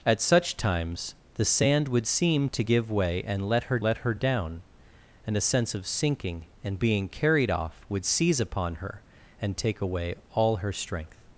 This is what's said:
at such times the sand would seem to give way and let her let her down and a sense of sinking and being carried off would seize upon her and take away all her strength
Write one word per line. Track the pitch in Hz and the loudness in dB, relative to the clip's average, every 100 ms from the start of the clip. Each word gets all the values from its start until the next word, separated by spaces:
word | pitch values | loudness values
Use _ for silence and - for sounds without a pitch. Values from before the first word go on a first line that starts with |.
at | 123 113 | 2 2
such | - 175 175 - | 4 4 4 -2
times | 107 87 85 85 - - - | 0 0 -2 -6 -10 -14 -16
the | - | -2
sand | 110 - 139 147 143 | 0 4 4 4 2
would | 120 117 | 0 0
seem | - 175 151 139 | 0 2 2 0
to | - | -2
give | 110 117 110 | 2 2 2
way | 104 90 90 - | 0 0 0 -2
and | 98 98 | -2 0
let | 117 | 0
her | - 123 | 0 0
let | 110 113 | 0 0
her | 123 | -2
down | 104 131 127 82 82 - - - - - - - | 0 0 0 -2 -8 -14 -20 -20 -20 -20 -12 -2
and | 104 | 0
a | |
sense | - 131 113 104 | 2 0 0 -6
of | 92 | -6
sinking | - 147 143 92 85 80 - | -2 0 0 -4 -6 -12 -10
and | 101 95 | -6 0
being | 117 104 98 | 2 2 -2
carried | - 151 156 117 | 0 2 2 2
off | 85 82 - - | 0 -2 -8 -6
would | 98 | -4
seize | - - 170 139 | -2 0 2 2
upon | 104 98 87 82 | 0 -2 -2 -4
her | 95 - - - - - | -8 -12 -20 -20 -20 -6
and | 104 92 | -4 -2
take | 113 104 | -2 -2
away | 95 90 87 87 - | -2 -2 -2 -6 -6
all | - 113 110 | 0 2 2
her | 101 | -4
strength | 92 - 87 78 - - | -6 -6 -8 -8 -16 -20